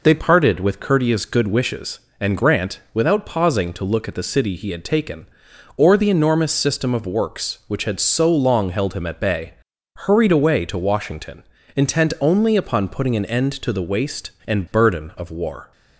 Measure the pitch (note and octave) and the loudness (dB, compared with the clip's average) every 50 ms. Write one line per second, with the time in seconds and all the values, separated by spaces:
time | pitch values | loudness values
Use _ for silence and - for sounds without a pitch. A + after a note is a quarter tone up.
0 | _ D#3 D#3+ D3+ - - E3+ F3+ D3+ A2+ F2+ - F#2 G2 F#2+ - - - C#3 C3+ | _ 4 4 4 4 4 4 6 6 4 2 2 -2 -2 -2 -4 -2 0 2 2
1 | B2+ A#2 A#2 G2 - - - A#2+ A2+ G#2 F#2+ A#2+ B2 - - - - - - - | 2 2 0 -2 -2 0 0 0 2 2 0 -2 -2 -2 -8 -8 -10 -12 -14 -14
2 | _ _ _ _ G2+ G2 G2+ - A#2 D3+ D#3 F#2+ F2+ G2 - - _ _ _ - | _ _ _ _ -2 -2 0 2 2 2 2 2 -2 -6 -8 -14 _ _ _ -2
3 | A#2 D3+ G3+ G#3+ G#3 - - D#3+ E3+ F3 C3+ G#2+ F2+ F2 F2 - G2 F#2+ A2 A2+ | 0 0 0 -2 -4 -6 -2 0 0 2 2 0 -2 -2 -4 -6 -4 -2 -2 -2
4 | - - E2+ F#2 F2+ - - C#3+ B2 G#2+ F2+ F2 G#2 G#2 F2 E2+ - - D#3+ D#3 | -4 -6 -8 -8 -8 -2 -2 -2 -2 -2 -6 -6 -8 -8 -8 -8 -6 -4 -4 -4
5 | D3+ - E2+ D#2+ E2 _ _ _ _ _ - - - - - - C#3+ F3 G3 G3+ | -2 -6 -12 -14 -14 _ _ _ _ _ -20 -20 -20 -16 0 4 4 6 6 4
6 | G#3 G#3 G3 E3 D3+ D#3 D#3+ D#3+ D#3+ D3 - - - D3 C3+ - - B2+ B2 A2+ | 4 2 4 4 4 4 2 2 0 0 -2 -2 -2 -2 -2 -2 -2 -2 -2 -2
7 | G2+ F#2+ F2+ A2+ G2+ - - - - - - - _ _ G#2 - - A2 G2 - | -4 -2 -2 -2 -2 -2 -4 -10 -10 -10 -10 -14 _ _ -6 -4 -4 -6 -4 -2
8 | - - - - D#3+ E3 E3+ D3 C3 B2+ B2+ A2 G2 F#2 E2+ G#2+ G2 F#2+ - G2 | -2 -2 0 2 2 2 2 4 4 4 2 2 2 0 0 0 -2 -2 -2 -4
9 | E2+ E2+ E2 - A2 G2 F2 D#2+ D#2+ - - _ _ _ _ _ _ _ _ - | -6 -6 -6 -2 -2 -2 -2 -2 -6 -12 -16 _ _ _ _ _ _ _ _ -8
10 | - - G3+ A3 A#3 G3+ F3 D3+ C#3 D#3+ D3+ G2+ E2+ - - F2+ F2 G2 G2+ G#2 | 0 2 4 4 6 6 4 4 4 2 2 0 -2 -4 -4 -2 0 0 0 0
11 | - - D#2+ D#2 - - - - - _ _ _ _ _ _ C3+ C#3 C3+ - E3 | -2 -8 -12 -12 -12 -14 -16 -16 -20 _ _ _ _ _ _ 0 0 0 2 0
12 | D#3+ D#3 - - C#3 D3+ F3+ G3+ A3 A3+ A3 G3+ - - C3 G#2+ G2 F#2+ - - | 0 0 0 0 0 2 2 2 2 2 2 0 0 0 -2 -2 -2 -2 -4 -4
13 | C3 C3 A#2+ G#2+ G2+ - A2+ B2 C3 C#3 C3+ - - C3+ G#2 F#2+ F2 F2 G2 G#2+ | -2 -2 -2 -2 -2 -2 -2 -2 -2 -2 -4 -4 -4 -4 -2 -2 -2 -2 -2 -4
14 | C3+ D3 - - - - _ _ _ - A2 G2+ F2+ - - A2 A#2 A2+ F#2 D#2 | -4 -4 -8 -12 -14 -16 _ _ _ -4 -2 -2 -2 0 2 4 4 4 2 0
15 | D2+ D#2 - - E2+ E2 E2 E2 E2+ D#2 C#2+ A#1+ - _ _ _ _ _ _ | -8 -12 -12 -12 -12 -10 -6 -6 -6 -6 -6 -10 -18 _ _ _ _ _ _